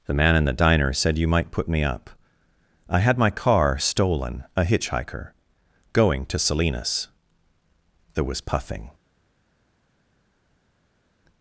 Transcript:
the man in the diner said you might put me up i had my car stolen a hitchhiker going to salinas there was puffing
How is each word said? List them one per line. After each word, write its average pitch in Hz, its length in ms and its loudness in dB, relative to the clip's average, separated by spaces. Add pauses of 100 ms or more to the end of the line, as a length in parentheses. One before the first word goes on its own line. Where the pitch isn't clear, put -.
the 73 60 -2
man 78 220 4
in 78 100 4
the 67 80 0
diner 76 400 4
said 80 240 0
you 82 100 0
might 85 240 0
put - 160 -4
me 80 160 0
up 65 260 -6 (800)
i 87 100 2
had 120 200 2
my 117 120 2
car 80 480 2
stolen 67 680 -2 (140)
a 92 60 2
hitchhiker - 680 -4 (640)
going 78 340 2
to - 120 -4
salinas 76 680 -2 (1080)
there 80 80 0
was 65 180 -6
puffing - 480 -8 (2500)